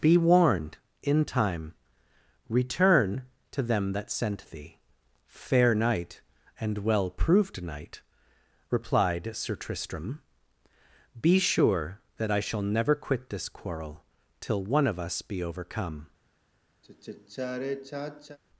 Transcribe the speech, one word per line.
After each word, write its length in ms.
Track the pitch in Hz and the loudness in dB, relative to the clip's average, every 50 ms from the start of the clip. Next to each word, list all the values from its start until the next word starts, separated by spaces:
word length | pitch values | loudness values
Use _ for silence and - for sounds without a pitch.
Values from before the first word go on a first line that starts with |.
Be 160 | - 156 170 | 6 6 6
warned 600 | 175 165 165 175 180 175 143 104 85 78 78 - _ _ _ _ _ - | 6 6 6 6 6 6 4 2 0 -2 -8 -12 _ _ _ _ _ -2
in 220 | 143 143 156 151 | 0 2 2 0
time, 500 | - - 131 110 98 87 82 80 80 - _ _ _ _ _ _ _ _ _ _ _ _ _ _ _ | 0 0 0 0 0 0 -4 -8 -10 -14 _ _ _ _ _ _ _ _ _ _ _ _ _ _ _
return 720 | 113 123 127 127 - - 185 196 185 139 107 95 98 131 - - _ _ _ _ | 0 0 0 0 0 2 4 6 6 6 4 2 -2 -6 -8 -12 _ _ _ _
to 100 | - - | -6 -4
them 320 | 123 113 117 104 98 98 95 | -2 0 0 0 0 0 -2
that 160 | 101 104 - | -4 -6 -6
sent 400 | - - 123 107 101 - - - | -6 -4 -4 -4 -4 -6 -10 -14
thee." 300 | - 76 73 85 - _ _ _ _ _ _ _ _ _ _ | -14 -14 -14 -14 -20 _ _ _ _ _ _ _ _ _ _
"Fair 480 | _ - - - - 135 127 123 120 113 | _ -20 -20 -4 0 2 4 4 4 4
knight, 480 | 107 113 120 113 90 87 - - - _ _ _ _ _ - _ - | 2 0 0 0 -2 -4 -8 -14 -20 _ _ _ _ _ -20 _ -6
and 200 | 113 107 104 104 | -4 -4 -4 -2
well 320 | 98 110 107 104 95 90 | 0 2 2 2 0 -2
proved 500 | - - - - 175 208 196 - - - | 0 0 2 4 4 4 4 0 -6 -10
knight," 400 | 90 82 73 73 78 - - - _ _ _ _ _ _ _ _ _ _ _ _ _ _ | -8 -8 -8 -10 -12 -14 -16 -20 _ _ _ _ _ _ _ _ _ _ _ _ _ _
replied 680 | - 120 - - 139 113 98 90 87 85 82 113 - | -4 -4 -2 0 2 2 2 2 0 -2 -6 -8 -8
Sir 200 | - - - 104 | -8 -6 -6 -6
Tristram, 680 | - - - 98 - - - - 78 80 101 143 147 _ _ _ _ _ _ _ _ _ _ _ _ _ _ _ _ _ _ _ 117 | -6 -6 -8 -8 -8 -8 -8 -8 -8 -6 -6 -8 -10 _ _ _ _ _ _ _ _ _ _ _ _ _ _ _ _ _ _ _ 0
"be 180 | - 170 180 | 2 4 4
sure 640 | 185 180 - - - 156 117 98 85 76 80 95 - _ _ _ | 4 2 0 2 4 4 4 4 2 -2 -4 -8 -14 _ _ _
that 160 | - 113 104 | -4 -2 0
I 80 | 104 104 | 0 0
shall 220 | 98 - - 107 | 0 -2 -4 -2
never 340 | 101 101 104 113 117 139 147 | 0 0 0 0 2 2 0
quit 320 | 147 - - 135 123 127 | 0 0 -2 -2 -4 -2
this 220 | _ - 90 - - | _ -8 -8 -8 -10
quarrel 560 | _ - - 98 85 80 80 76 76 82 _ _ _ _ _ _ _ _ | _ -10 -8 -8 -6 -6 -8 -10 -12 -14 _ _ _ _ _ _ _ _
till 240 | - - 110 101 95 | -4 -2 -2 -2 0
one 240 | 101 123 151 143 | 0 0 2 2
of 100 | 120 92 | 2 0
us 240 | 87 85 85 - - | -2 -6 -6 -8 -10
be 220 | - _ 104 92 87 | -8 _ -6 -4 -4
overcome. 640 | 85 82 90 87 _ - 110 98 85 78 73 73 _ _ _ _ _ _ _ _ _ _ _ _ _ _ _ _ - 117 _ - - 101 - _ _ - 131 127 127 127 123 131 135 139 135 135 - 147 143 147 151 147 - - - 147 _ _ _ _ | -4 -6 -8 -10 _ -6 -6 -6 -6 -6 -10 -12 _ _ _ _ _ _ _ _ _ _ _ _ _ _ _ _ -20 -20 _ -16 -16 -16 -16 _ _ -8 -8 -6 -6 -4 -6 -4 -4 -6 -6 -8 -10 -10 -8 -8 -10 -12 -14 -20 -20 -20 _ _ _ _